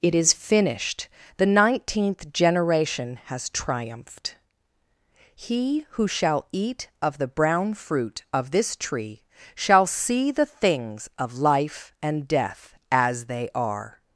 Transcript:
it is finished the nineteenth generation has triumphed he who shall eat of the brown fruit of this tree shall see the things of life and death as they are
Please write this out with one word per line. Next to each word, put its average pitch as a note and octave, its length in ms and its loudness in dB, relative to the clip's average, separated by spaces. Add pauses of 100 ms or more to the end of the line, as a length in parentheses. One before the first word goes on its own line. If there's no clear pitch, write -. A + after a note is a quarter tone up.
it E3+ 140 2
is E3 180 4
finished - 720 0 (300)
the F#3 80 4
nineteenth G3+ 880 0
generation E3 920 2
has - 240 -8
triumphed - 880 -8 (960)
he C4 560 -4
who G#3+ 160 0
shall D#3 440 0
eat G#3+ 380 -4 (120)
of D3 160 -2
the C#3 100 -2
brown E3+ 460 0
fruit C3+ 500 -4 (100)
of C3 180 -2
this G3 240 0
tree G#2+ 480 -8 (320)
shall F#3+ 320 6
see B3+ 440 -2
the D4 140 2
things A#2+ 720 -2
of B2 220 -6
life D3 600 2
and D3+ 260 -2
death B2 480 -2 (160)
as B2 340 2
they A#2+ 300 -6
are G#2+ 460 -4 (140)